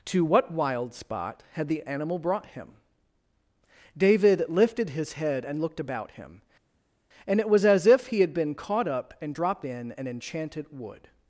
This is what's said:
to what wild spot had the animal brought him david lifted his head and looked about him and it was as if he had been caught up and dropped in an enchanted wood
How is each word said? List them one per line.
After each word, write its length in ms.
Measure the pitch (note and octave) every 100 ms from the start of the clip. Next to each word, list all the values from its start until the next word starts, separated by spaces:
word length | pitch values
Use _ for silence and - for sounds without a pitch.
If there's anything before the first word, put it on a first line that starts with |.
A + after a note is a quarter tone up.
to 200 | - F#3
what 260 | D#3+ G#3 B3+
wild 420 | D#3+ C#3+ B2 B2
spot 500 | - - A2 F2 - _
had 140 | - D3+
the 160 | D#3
animal 360 | C3+ C#3 D#3 F3
brought 280 | E3 G3 -
him 220 | - F#2 G2 _ _ _ _ _ _ _ _ _ _ _
david 480 | D3 F#3+ G#3+ G3+ F#3 -
lifted 440 | E3+ A3+ - G3+
his 220 | C#3 D3+
head 320 | C#3+ D#3 C3+
and 160 | B2 D3
looked 200 | D#3+ -
about 320 | C#3 B2 G#2
him 300 | - C#2+ F#2 _ _ _ _ _ _ _ _ -
and 140 | G3+
it 80 | G#3+
was 160 | G#3
as 220 | G#3 G3 F3
if 200 | B3+ -
he 140 | G#3+
had 120 | F3+
been 220 | E3 D3+
caught 340 | C#3+ - G#3+ F#3
up 260 | C3 - -
and 140 | D3+
dropped 320 | D3 F3 G3
in 280 | C#3 B2 A#2+
an 140 | B2 B2+
enchanted 600 | A#2+ - D#3+ D#3 D#3 D3 C#3+
wood 340 | G#2+ - - _